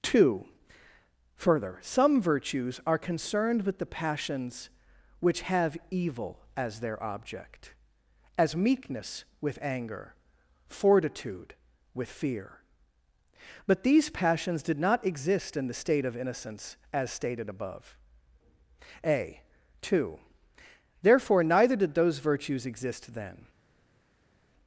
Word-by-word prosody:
Two: - - +5 0.9
Further, 90 +7 +1
some 270 0 +5
virtues 135 - -1
are 160 0 +3
concerned 210 +7 -1
with 195 0 -3
the 175 - -3
passions 145 -6 -5 0.5
which 175 0 +2
have 175 -4 0
evil 175 -9 -5 0.2
as 115 -5 -4
their 110 -3 -6
object; 110 - -10 0.6
as 160 -2 +3
meekness 245 +9 -1 0.2
with 145 -4 -4
anger; 130 -6 -6 0.5
fortitude 170 - +2 0.4
with - - -6
fear. - - -6 1.1
But 190 -1 +3
these 300 +3 +6
passions 165 - 0
did 160 -1 -1
not 215 +7 +2
exist 180 +1 -1
in 140 -3 -2
the 120 - -6
state 145 0 0
of 120 -2 -4
innocence, 120 -4 -8
as 135 -6 -2
stated 115 +2 -5
above 105 -3 -11 1.1
(A. - - 0 0.4
Two). - - 0 0.8
Therefore 215 -4 +7
neither 230 +11 +6
did 190 - +1
those 165 -1 +3
virtues 145 -3 -1
exist 120 -1 -7
then. 105 -5 -12
155 Hz, 110 wpm, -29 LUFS, 125-185 Hz, 1.1 s, Therefore